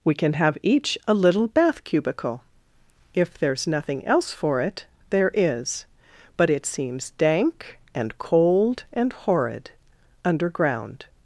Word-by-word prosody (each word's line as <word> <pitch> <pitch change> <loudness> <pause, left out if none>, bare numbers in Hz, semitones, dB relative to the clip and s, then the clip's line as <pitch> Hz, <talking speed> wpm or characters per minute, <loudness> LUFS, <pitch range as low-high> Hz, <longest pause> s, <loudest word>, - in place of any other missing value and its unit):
We 160 -2 +3
can 150 0 +1
have 155 -1 +2
each 285 +2 +2
a 215 - +5
little 205 +3 +4
bath 320 +7 +2
cubicle. - - -3 0.7
If 175 -2 +1
there's 135 -3 -1
nothing 145 -4 -3
else 335 +3 +2
for - - -1
it, - - -5 0.2
there 195 -2 +3
is: 150 - -1 0.5
but 170 -1 +4
it 145 -1 0
seems 130 -2 -5
dank 165 - 0
and 110 -3 -5
cold 185 +8 +3
and 245 +1 0
horrid, - - -2 0.5
underground. 160 - -1
170 Hz, 135 wpm, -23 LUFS, 145-205 Hz, 0.7 s, a